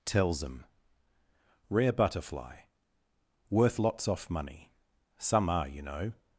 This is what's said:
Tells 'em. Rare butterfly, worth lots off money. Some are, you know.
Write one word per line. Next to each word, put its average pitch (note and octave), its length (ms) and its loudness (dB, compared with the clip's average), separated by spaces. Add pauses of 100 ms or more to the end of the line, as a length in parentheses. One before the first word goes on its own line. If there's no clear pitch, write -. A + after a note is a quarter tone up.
Tells E2+ 380 2
'em. B1+ 220 -12 (1040)
Rare A#2+ 240 2
butterfly, D2 680 -2 (880)
worth A2+ 300 4
lots A2+ 300 0
off F#2+ 220 -4
money. D2 420 -8 (460)
Some G#2 320 2
are, E2 180 0
you C#2+ 140 -12
know. D2 320 -6 (240)